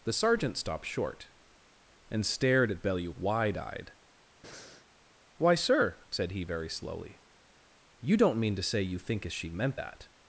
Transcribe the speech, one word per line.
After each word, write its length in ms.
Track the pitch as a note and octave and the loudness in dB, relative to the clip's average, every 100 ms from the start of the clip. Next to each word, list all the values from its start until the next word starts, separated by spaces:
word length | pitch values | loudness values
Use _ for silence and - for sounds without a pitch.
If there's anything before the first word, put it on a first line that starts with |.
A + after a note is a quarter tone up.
The 100 | - | -4
Sergeant 440 | - A3+ A#3 C3 - | 0 2 4 2 -2
stopped 300 | - D#2+ - | -6 -6 -4
short, 420 | - D#2 - - - _ _ _ _ _ _ - | -4 -4 -6 -18 -20 _ _ _ _ _ _ -6
and 160 | A2 | -2
stared 460 | G#2 - C3 C3 A#2 | -2 2 4 4 4
at 100 | F2+ | 0
Bellew 300 | G2 F#2 F2 | 0 0 -4
wide 440 | D#2+ F#2+ A2 G#2+ | -2 0 2 0
eyed. 380 | F2 A1+ - - - _ _ _ _ - - - - _ _ _ _ _ - | -2 -6 -10 -14 -20 _ _ _ _ -20 -18 -20 -20 _ _ _ _ _ 2
"Why 160 | E3+ | 4
sir," 500 | F3 - C#4+ G2 - - | 4 4 4 4 0 -10
said 200 | - F2+ | -4 -2
he 120 | F#2+ | -2
very 240 | E2+ E2 E2 | -4 -4 -6
slowly, 520 | - E2 E2 E2+ - - - _ _ _ _ _ _ | -8 -8 -8 -10 -16 -20 -20 _ _ _ _ _ _
"you 180 | A#2 G#3 | 0 4
don't 200 | G3+ A2+ | 4 4
mean 160 | A2 F#2+ | 0 0
to 60 | |
say 200 | - A2 | -2 0
you 160 | F#2 F2+ | 0 -4
think 260 | - G#2+ | -4 -4
as 80 | F2 | -4
she 160 | - E2 | -8 -8
meant 300 | E2+ C3 - | -2 -2 -2
that 320 | - - - _ | -10 -12 -20 _